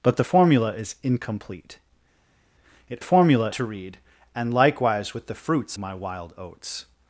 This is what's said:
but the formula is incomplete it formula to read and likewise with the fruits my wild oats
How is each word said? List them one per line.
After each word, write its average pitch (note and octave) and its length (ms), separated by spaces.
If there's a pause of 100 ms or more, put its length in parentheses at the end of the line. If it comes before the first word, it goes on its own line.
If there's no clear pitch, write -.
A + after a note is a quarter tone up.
but B2 140
the B2+ 60
formula C#3 500
is G2+ 320
incomplete A2 720 (1120)
it B2 140
formula D3 540
to B2+ 120
read F#2+ 320 (360)
and A#2+ 200
likewise B2 600
with - 140
the G#2 80
fruits - 420
my F#2+ 160
wild F#2 420
oats - 480 (240)